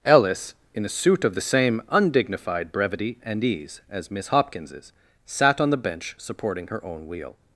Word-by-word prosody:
Ellis, - - +5 0.2
in 105 - -5
a 100 - -5
suit 185 0 +3
of - - +1
the - - -3
same 125 -4 +3
undignified 100 - +1
brevity 105 +4 -2
and 110 0 -5
ease 110 -12 -3
as - - -9
Miss 100 -1 -7
Hopkins's, - - -1 0.3
sat 140 +1 +3
on 145 - +3
the 145 - +3
bench 85 -9 -6
supporting 90 -2 -6
her 110 0 -8
own 80 -4 -11
wheel. 85 +1 -11
110 Hz, 175 wpm, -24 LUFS, 90-130 Hz, 0.3 s, Ellis